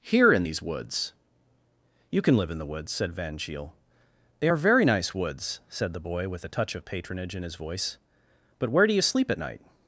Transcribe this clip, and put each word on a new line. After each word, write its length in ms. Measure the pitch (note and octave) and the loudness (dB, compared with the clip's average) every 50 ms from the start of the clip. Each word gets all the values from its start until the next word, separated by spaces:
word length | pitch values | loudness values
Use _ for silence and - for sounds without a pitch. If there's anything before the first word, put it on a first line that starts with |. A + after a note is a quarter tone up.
"Here, 320 | _ - - A#3+ B3 A3+ D3+ | _ 2 6 8 8 8 8
in 100 | G2 | 6
these 200 | F2 D#2 D#2 - | 2 0 -2 -4
woods." 520 | - D#2+ D#2+ C2+ A#1 - - - - - _ _ _ _ _ _ _ _ _ _ _ _ _ _ _ _ _ _ _ _ | -4 -4 -6 -6 -6 -6 -6 -6 -6 -6 _ _ _ _ _ _ _ _ _ _ _ _ _ _ _ _ _ _ _ _
"You 120 | - F#3+ | -2 2
can 160 | G3 - C#3 | 4 6 6
live 120 | G#2+ F2+ D#2+ | 6 4 0
in 80 | E2 | -4
the 80 | D#2+ D#2 | -6 -6
woods," 260 | D2 D2+ D#2 D#2 - | -6 -6 -8 -6 -8
said 220 | - - G#2+ F2 E2+ | -2 -2 -2 -2 -2
Van 240 | F#2 F2 D#2 D2+ | -6 -6 -6 -6
Cheele. 360 | D2+ - - D2+ C#2+ D2 D#2 - _ _ _ _ _ _ _ _ _ _ _ _ _ | -8 -8 -8 -6 -8 -8 -10 -14 _ _ _ _ _ _ _ _ _ _ _ _ _
"They 100 | D3+ | 0
are 100 | D#3+ E3+ | 0 0
very 280 | D3+ D3+ G3+ A#3 C4 G#3+ | 2 2 4 4 6 6
nice 300 | C3+ A2 F#2+ F2 - - | 4 4 2 0 -2 -2
woods," 460 | F#2+ F2+ D#2+ C#2 C2+ - - - - _ _ | -2 -4 -4 -4 -6 -8 -8 -8 -10 _ _
said 240 | - - A2+ F2+ | -6 -4 -4 -4
the 80 | E2 F2 | -4 -6
boy, 280 | E2 E2+ F2 F2 F#2 F#2+ | -6 -4 -4 -2 -2 -4
with 160 | F2+ F2 - | -6 -8 -10
a 40 | - | -6
touch 260 | - - A2 - - | -4 -4 -4 -4 -4
of 100 | F2+ - | -10 -8
patronage 500 | - - F2+ E2+ - F#2 F#2 F#2 F2 F#2+ | -6 -8 -8 -6 -6 -6 -6 -6 -6 -6
in 80 | F#2 | -6
his 140 | F2 E2+ E2+ | -8 -8 -8
voice. 420 | - D#2+ D#2 F2 F#2+ - - - _ _ _ _ _ _ _ _ _ _ _ _ _ | -8 -8 -6 -4 -4 -6 -6 -8 _ _ _ _ _ _ _ _ _ _ _ _ _
"But 120 | C3+ A2+ | -4 2
where 160 | A#2+ E3+ G#3 | 4 4 4
do 80 | G#3+ G#3+ | 6 4
you 80 | G3 | 2
sleep 280 | F3+ - - C4 C4 - | 2 2 2 0 2 2
at 100 | A#2 | 0
night?" 240 | D#2+ D#2 C2 A2 - - - _ _ _ | -2 -4 -8 -8 -12 -16 -20 _ _ _